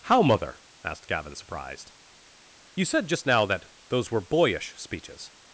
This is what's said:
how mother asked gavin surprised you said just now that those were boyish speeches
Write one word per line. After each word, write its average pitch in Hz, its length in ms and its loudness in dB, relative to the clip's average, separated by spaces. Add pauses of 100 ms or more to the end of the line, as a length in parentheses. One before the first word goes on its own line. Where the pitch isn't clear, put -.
how 240 180 6
mother 101 380 2 (220)
asked - 240 -10
gavin 76 280 -6
surprised 69 580 -14 (840)
you 185 100 0
said 233 240 -2
just - 160 -4
now 117 220 4
that 95 180 -2 (240)
those 127 200 -2
were 110 120 0
boyish 131 560 0
speeches - 560 -14 (200)